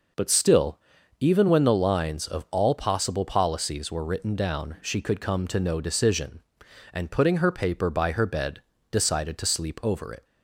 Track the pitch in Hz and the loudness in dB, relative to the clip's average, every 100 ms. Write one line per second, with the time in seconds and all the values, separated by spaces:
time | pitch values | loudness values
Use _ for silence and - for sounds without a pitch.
0 | _ - - - - 120 71 - _ _ | _ -6 0 2 6 6 4 -8 _ _
1 | _ _ 147 185 196 165 135 104 92 92 | _ _ 2 4 6 6 6 4 4 2
2 | 80 80 - 90 - 95 107 147 - 95 | 0 -4 -6 -8 -4 0 0 0 -2 -2
3 | - 95 92 101 87 80 - 71 73 82 | -2 -4 0 0 0 0 -4 -6 -6 -6
4 | 80 92 107 101 95 76 73 78 - 104 | -4 -4 -4 -2 -2 -2 -6 -10 -6 -4
5 | - 101 - 95 90 101 90 80 80 - | -2 -2 0 -2 0 0 0 -2 -2 2
6 | - 85 76 - _ _ - - - - | 2 2 -6 -12 _ _ -20 -20 -12 -8
7 | 85 - 165 175 180 180 92 85 87 78 | -4 0 2 2 0 0 -2 0 0 0
8 | 82 85 110 80 69 - _ _ _ 107 | 0 0 -2 -2 -4 -8 _ _ _ -2
9 | - 85 78 80 - - 80 - 113 92 | 0 0 -4 -4 -4 -2 -4 -4 -4 -4
10 | - - _ _ | -6 -16 _ _